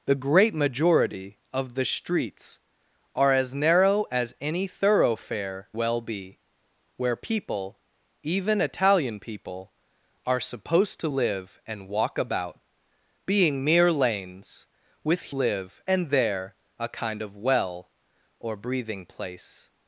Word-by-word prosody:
The 140 - +4
great 160 - +5
majority 140 - +2 0.2
of 130 -2 -3
the 130 -1 0
streets - - -1 0.5
are 135 0 +4
as 130 -1 +1
narrow 185 +8 +4
as 125 -2 -1
any 165 +6 -1
thoroughfare 110 - 0
well 115 +1 -1
be, 100 -4 -9 0.6
where 125 -2 0
people 105 - -4 0.4
(even 195 +6 +1
Italian 175 - +3
people) 95 -4 -11 0.5
are 125 0 +2
supposed 165 - +1
to 160 - -1
live 105 -9 -2
and 105 -4 -9
walk 105 +3 -1
about; 90 -2 -3 0.7
being 175 -9 +3
mere 170 +3 +6
lanes, 100 - -2 0.4
with 165 +1 0
live 105 -9 -2
and 185 -5 +1
there 105 -8 +1 0.2
a 115 - -2
kind 110 -2 -5
of 105 -1 -9
well, 100 -7 0 0.5
or 110 -2 -5
breathing 110 -4 -5
place. 90 +1 -10
125 Hz, 120 wpm, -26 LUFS, 105-160 Hz, 0.7 s, mere